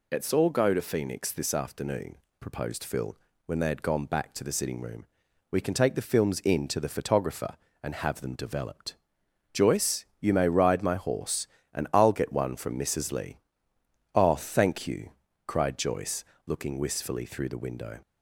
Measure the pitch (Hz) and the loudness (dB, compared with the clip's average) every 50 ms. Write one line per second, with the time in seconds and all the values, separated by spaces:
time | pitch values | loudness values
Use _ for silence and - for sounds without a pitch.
0 | _ _ - - - - - 156 160 170 151 123 110 104 95 90 - - - 80 | _ _ -6 -4 -2 2 4 4 4 4 4 4 4 4 4 2 0 -2 -4 -2
1 | 71 65 64 - - - - - 76 - - 73 67 - - - 73 71 69 58 | -2 -4 -6 -6 -8 -8 -6 -4 -4 -2 -2 -2 -4 -4 -8 -8 -6 -4 -4 -6
2 | 50 50 50 _ _ _ _ _ - - - - 62 58 58 - - - - 64 | -6 -10 -14 _ _ _ _ _ -14 -10 -6 -6 -6 -6 -6 -8 -8 -4 -4 -4
3 | 57 53 50 _ _ _ _ _ _ - 85 82 82 78 76 - - 85 78 76 | -4 -4 -8 _ _ _ _ _ _ -4 -2 0 0 0 -2 -2 -2 0 0 0
4 | 71 - 82 76 - - _ - 65 69 69 - 69 64 64 60 60 58 57 57 | 0 -2 -2 -4 -4 -6 _ -12 -8 -6 -4 -4 -4 -4 -6 -6 -8 -10 -12 -14
5 | - _ _ _ _ _ _ _ _ _ - 95 - - 92 - 127 135 - 127 | -16 _ _ _ _ _ _ _ _ _ -2 -2 0 0 2 4 2 2 2 -2
6 | 117 - - 117 104 101 92 - - 95 92 76 71 71 - 80 73 71 - 82 | -2 2 4 4 4 4 2 0 2 2 2 4 2 -2 -4 -4 -4 -4 -6 -6
7 | - - 110 104 92 80 - - - - - _ _ _ _ _ - 73 71 - | 0 2 2 2 2 0 -6 -6 -8 -8 -8 _ _ _ _ _ -10 -8 -6 -4
8 | - 76 71 - 67 65 64 - 67 58 - 71 65 53 - _ _ - - _ | -4 -4 -4 -4 -6 -8 -8 -8 -8 -6 -6 -6 -6 -6 -10 _ _ -16 -16 _
9 | _ _ _ _ _ _ _ _ _ _ _ - 98 107 151 208 - - - - | _ _ _ _ _ _ _ _ _ _ _ 4 6 6 6 4 0 -2 -2 -4
10 | - _ _ _ - 104 98 95 90 87 85 92 92 92 92 92 101 90 90 92 | -8 _ _ _ 0 2 4 4 4 4 6 6 6 6 4 4 2 -2 -2 0
11 | - - 60 50 - - - - - _ _ _ _ _ _ - 73 - - 101 | -2 -4 -4 -4 -4 -4 -6 -6 -6 _ _ _ _ _ _ -6 -2 4 6 8
12 | 110 110 101 - 78 - 69 69 67 65 64 - - - 62 65 71 - - 80 | 8 8 6 2 -2 0 0 -2 0 0 -4 -6 -6 -6 -4 -4 -4 -2 -2 -4
13 | 73 - 71 62 50 50 - _ _ _ _ _ _ _ _ _ _ _ _ _ | -4 -4 -4 -6 -6 -8 -12 _ _ _ _ _ _ _ _ _ _ _ _ _
14 | _ _ _ 107 98 85 78 - - - - 120 104 92 - - - - 60 - | _ _ _ 6 6 6 4 2 -2 0 2 4 4 4 2 -2 -6 -6 -6 -8
15 | - - _ _ _ _ _ _ _ - - 82 73 69 65 - - 73 57 50 | -8 -14 _ _ _ _ _ _ _ -4 0 0 0 0 -2 -2 -4 -4 -4 -4
16 | 50 - - - - _ _ _ _ - 78 - - 76 69 67 71 69 - - | -6 -8 -8 -8 -10 _ _ _ _ -6 -6 -4 -4 -6 -4 -2 -4 -2 -4 -6
17 | - - 67 60 60 - - - 67 62 62 58 60 64 60 60 58 55 55 58 | -6 -6 -6 -6 -8 -8 -6 -6 -6 -6 -4 -6 -8 -8 -8 -8 -10 -12 -12 -16
18 | _ _ _ _ | _ _ _ _